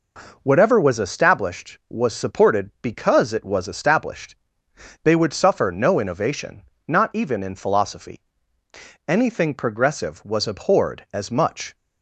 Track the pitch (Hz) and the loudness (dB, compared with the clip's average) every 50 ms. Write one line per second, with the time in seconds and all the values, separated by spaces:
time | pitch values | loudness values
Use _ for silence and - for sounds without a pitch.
0 | _ _ _ - - - - _ _ 131 135 156 202 220 254 220 156 135 120 110 | _ _ _ -20 -20 -20 -20 _ _ 2 6 6 6 6 4 4 4 2 2 2
1 | 101 - - - 165 170 185 107 101 87 85 - - - - _ _ _ - 110 | -4 -6 0 2 4 4 4 2 -2 -6 -6 -10 -16 -20 -20 _ _ _ -4 -2
2 | 120 117 - - - 120 - - 208 202 120 101 95 98 _ _ - 123 98 - | -2 -2 -2 -4 -8 -6 2 4 4 4 4 0 -4 -6 _ _ -8 -8 -8 -2
3 | - 190 269 311 170 107 110 104 - 98 98 95 90 95 92 - - 143 151 151 | 0 2 2 2 2 0 -4 -6 -4 -2 -4 -4 -4 -6 -12 -2 0 0 0 0
4 | - 73 - - - - - _ _ _ _ _ _ _ _ _ - - - _ | -2 -6 -12 -12 -18 -20 -20 _ _ _ _ _ _ _ _ _ -20 -20 -20 _
5 | _ 156 165 165 165 151 - - - 190 196 - 117 98 87 92 117 160 196 147 | _ 2 4 4 2 0 0 2 2 2 4 2 -2 -2 0 0 0 2 2 0
6 | 107 92 85 85 101 127 147 - - - - 101 - _ _ _ _ - 151 185 | -2 -4 -4 -2 -4 -4 -4 -6 -12 -14 -16 -20 -20 _ _ _ _ -2 0 0
7 | 220 - - 214 233 147 120 98 98 95 95 - - 101 98 101 101 - - - | 0 0 -2 -6 -4 -2 -4 -4 -4 -6 -8 -8 -4 0 0 0 0 -2 -6 -16
8 | - - - _ _ _ _ _ _ _ _ _ _ _ - - - - - _ | -16 -18 -18 _ _ _ _ _ _ _ _ _ _ _ -20 -20 -20 -20 -20 _
9 | _ - 160 214 262 233 - - 175 156 135 - - 120 107 113 123 143 151 - | _ -2 0 2 2 0 0 -2 -2 -2 -2 -4 -4 -4 0 0 0 0 0 -2
10 | - 78 76 - _ 101 107 107 104 117 101 - - - 196 160 95 73 60 - | -8 -8 -8 -12 _ -4 -4 -4 -4 -4 -8 -6 0 2 2 2 2 0 -4 -10
11 | - _ - 101 104 - 117 135 160 - - - - - _ _ _ _ _ _ | -16 _ -8 -8 -6 -4 -2 0 0 -2 -2 -8 -14 -16 _ _ _ _ _ _